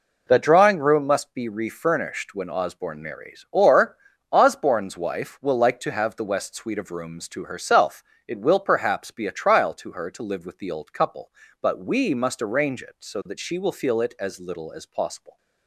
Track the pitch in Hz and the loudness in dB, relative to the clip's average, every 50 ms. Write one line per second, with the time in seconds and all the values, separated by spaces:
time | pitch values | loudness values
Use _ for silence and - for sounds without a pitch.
0 | _ _ _ _ _ _ 165 - - 147 160 180 202 208 202 160 135 147 151 151 | _ _ _ _ _ _ 2 4 6 6 8 8 8 6 4 2 2 4 4 4
1 | 139 139 143 135 - _ _ 131 120 113 101 110 113 107 - - - 165 165 139 | 4 0 0 0 0 _ _ -8 -8 -6 -4 -4 -6 -6 -6 -4 -2 -2 0 0
2 | 95 73 - - - - - 98 90 87 76 92 92 90 - _ 92 85 78 76 | -4 -6 -8 -10 -12 -10 -8 -10 -8 -6 -4 -4 -4 -4 -6 _ -10 -10 -10 -10
3 | 80 78 67 64 - - - - - _ - 180 202 160 131 170 226 - _ _ | -12 -12 -12 -14 -16 -18 -20 -20 -20 _ 2 6 6 8 8 8 6 2 _ _
4 | _ _ _ _ _ _ - 180 240 277 - - - 147 120 107 98 92 - 87 | _ _ _ _ _ _ 6 6 6 6 4 2 0 2 2 2 0 -6 -8 -6
5 | 85 80 64 92 135 - - _ - 139 135 120 120 123 127 _ - 90 - 107 | -6 -4 -4 -6 -8 -10 -12 _ -2 0 2 4 4 2 2 _ -8 -6 -4 -2
6 | 107 113 104 - 110 95 101 92 - - - - - 113 107 101 95 - 85 85 | -2 -2 -2 -6 -4 -2 -2 -4 -4 -8 -14 -12 -8 -6 -6 -6 -8 -8 -10 -10
7 | 82 82 82 85 - - - 98 85 - 92 87 - - 233 202 107 71 - - | -10 -10 -12 -14 -14 -14 -12 -12 -12 -10 -12 -12 -2 2 4 4 4 4 -2 -16
8 | _ _ _ _ _ - 123 101 101 143 185 196 - - 175 - 110 107 95 90 | _ _ _ _ _ -12 -10 -2 2 2 2 2 2 0 0 0 0 -2 -4 -4
9 | - - _ - 107 95 - - - 190 220 185 107 85 - - - 104 - 92 | -6 -16 _ -8 -8 -8 -8 -2 2 2 4 4 2 0 -4 -8 -16 -14 -10 -8
10 | 85 90 - - 117 101 98 90 82 90 - _ 101 90 80 76 76 _ _ - | -10 -10 -8 -10 -8 -6 -6 -8 -8 -14 -14 _ -8 -8 -8 -8 -10 _ _ -2
11 | 160 151 _ - - _ _ _ - _ _ _ - 98 - - 92 104 185 262 | -2 -2 _ -18 -18 _ _ _ -20 _ _ _ -2 -2 -2 -2 -6 -4 -2 -2
12 | 277 208 139 120 123 127 - - 120 101 110 139 147 143 131 - - - _ _ | 0 0 0 0 -2 -4 -2 -4 -6 -2 -2 -2 -2 -2 -4 -8 -12 -18 _ _
13 | - - - 107 92 90 98 - - - 170 185 196 180 - - - 131 113 113 | -20 -12 -10 -10 -10 -10 -12 -12 -8 -8 -6 -4 -4 -4 -4 -2 -2 -2 0 0
14 | 117 120 - - 101 98 90 90 90 90 87 85 80 78 71 80 - _ _ - | -2 -4 -4 -8 -8 -8 -8 -10 -12 -10 -10 -10 -10 -12 -14 -16 -18 _ _ -4
15 | 90 78 - - _ - _ _ _ _ _ _ _ | -4 -4 -6 -14 _ -20 _ _ _ _ _ _ _